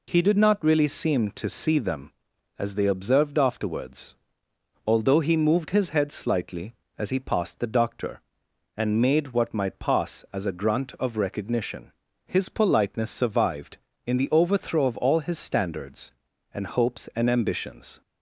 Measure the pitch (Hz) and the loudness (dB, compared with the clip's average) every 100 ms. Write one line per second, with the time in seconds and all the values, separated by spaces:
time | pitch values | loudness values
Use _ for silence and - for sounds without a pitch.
0 | - 175 170 202 214 208 156 156 151 - | 0 2 4 4 4 4 2 4 2 0
1 | 160 139 104 - 98 - - 156 101 73 | 0 0 0 -2 -4 -2 0 0 0 -6
2 | 71 _ _ _ _ - 101 98 101 95 | -10 _ _ _ _ -8 -4 0 0 0
3 | 98 135 151 143 135 - 95 76 65 - | 2 2 2 0 0 0 -6 -6 -8 -10
4 | - - _ _ _ _ _ _ - 113 | -12 -14 _ _ _ _ _ _ 0 2
5 | 113 151 147 160 151 170 156 202 190 156 | 4 4 4 2 4 2 2 -2 0 0
6 | 147 - 120 92 87 85 101 _ _ - | -2 -4 0 0 0 -8 -10 _ _ -8
7 | 107 131 - 98 85 - 117 117 117 - | -4 -4 -2 -2 -2 -6 0 2 0 -2
8 | 58 60 _ _ _ _ _ - 107 107 | -8 -8 _ _ _ _ _ -4 0 2
9 | 127 147 143 120 117 107 98 - - 127 | 4 2 0 -2 0 -2 -4 -4 -2 0
10 | 85 - - 98 101 87 107 113 135 - | 0 -6 -6 -4 -4 0 0 0 -4 -6
11 | 127 110 95 - 104 120 - 69 58 _ | -4 -2 -2 -4 -4 -4 -4 -12 -16 _
12 | _ _ _ 185 185 - 214 123 104 - | _ _ _ -2 -2 0 2 4 2 -2
13 | 110 - 117 113 101 73 73 - _ _ | -2 0 0 2 0 -2 -12 -20 _ _
14 | - 127 135 156 175 196 - 160 135 113 | -4 -2 2 2 4 0 0 0 0 0
15 | 127 160 151 170 - 123 90 80 69 - | 0 0 0 -4 0 0 -2 -4 -10 -12
16 | - _ _ _ _ 104 95 - 117 - | -14 _ _ _ _ -8 -4 0 0 -2
17 | - - 120 123 101 87 - 60 - - | -8 -2 0 2 0 -2 -6 -12 -14 -14
18 | _ _ | _ _